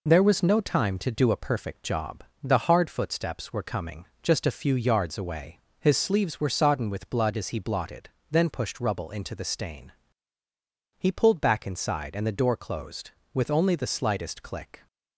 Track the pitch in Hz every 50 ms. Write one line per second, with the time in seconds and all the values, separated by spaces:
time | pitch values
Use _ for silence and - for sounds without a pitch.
0 | _ 156 160 180 196 202 202 - - 170 208 220 208 - - 156 117 101 95 92
1 | - 127 113 - 131 117 101 - - - 123 107 - 82 - _ - - 101 80
2 | 78 57 - - - - _ _ - 127 139 113 - - 170 175 175 - - -
3 | 104 - - - - 87 82 - - - - 107 95 - 110 101 87 82 80 76
4 | - _ _ _ - - 160 - - 143 - - - 143 135 127 107 123 117 104
5 | 90 82 - - 95 87 82 78 69 78 - _ _ _ _ _ - 156 135 -
6 | - - 190 214 208 165 - - 156 139 - - 160 147 147 131 120 104 98 95
7 | - _ - 120 113 110 101 113 95 - - 110 92 113 104 92 82 - - 60
8 | - - _ _ _ _ 147 165 170 165 - - 117 - - - 120 117 101 -
9 | 82 78 104 104 95 - 107 92 95 - - - 104 85 76 71 65 - - _
10 | _ _ _ _ _ _ _ _ _ _ _ _ _ _ _ _ _ _ _ _
11 | - 185 - - - 226 214 147 - 127 110 - - 98 92 - - - 95 78
12 | 73 71 71 101 107 110 101 - 127 123 117 - - - 92 78 - 76 76 -
13 | - - _ _ _ _ _ 131 127 - 147 156 185 196 180 151 123 - - -
14 | 131 110 104 92 87 82 - - - - - 82 - _ - - _ _ _ _
15 | _ _ _